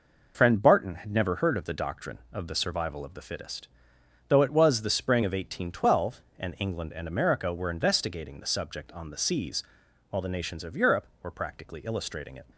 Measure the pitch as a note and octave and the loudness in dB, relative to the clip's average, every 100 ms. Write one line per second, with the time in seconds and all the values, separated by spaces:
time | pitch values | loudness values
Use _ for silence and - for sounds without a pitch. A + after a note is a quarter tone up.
0 | _ _ _ - A#2+ G#2+ A#2+ G3 F#2+ E2+ | _ _ _ 4 6 8 8 6 4 -10
1 | G#2 G#2 F#2 F2+ E3 A2 F2 D#2+ D2 - | -2 0 2 2 2 0 -4 -4 -4 -6
2 | C#2+ A1+ - G2+ E2 D#2 F#2 E2+ E2 D2 | -12 -12 -10 -10 -6 -4 -2 -2 -4 -4
3 | C#2+ F2+ - E2 - - - _ _ _ | -10 -12 -10 -10 -8 -12 -14 _ _ _
4 | _ _ _ C#3 C#3 D3+ D#3+ A#2 G#2+ - | _ _ _ 4 6 6 6 4 0 -2
5 | - A#2+ G2+ F#2+ - - F2 - A#3+ A#2+ | 2 2 4 -2 -4 -6 -6 0 2 4
6 | G2 - _ - F2+ - G2 E2+ D#2+ E2 | 0 -6 _ -8 -8 -2 -4 -2 -6 -8
7 | E2 F2+ F3 C#3+ F2+ F2 F2+ E2 E2+ - | -6 0 0 0 -2 -2 -4 0 0 0
8 | - E2+ D2 C#2+ - G2+ E2 D2+ - E2+ | -4 -8 -10 -10 -6 -4 -4 -10 -10 -12
9 | D#2+ D2 - E3+ D#2 - - _ _ _ | -10 -6 -2 -2 -2 -6 -10 _ _ _
10 | _ G2+ F#2 F2+ E2 E2 E2+ C3 A#3+ A#2+ | _ -4 -2 -4 -4 -8 -8 0 2 2
11 | - _ F2 - E2 - D2 D#2 A2+ A2+ | -2 _ -12 -6 -8 -8 -14 -10 -4 -4
12 | - D#2+ C#2 C2 - | -4 -8 -10 -14 -18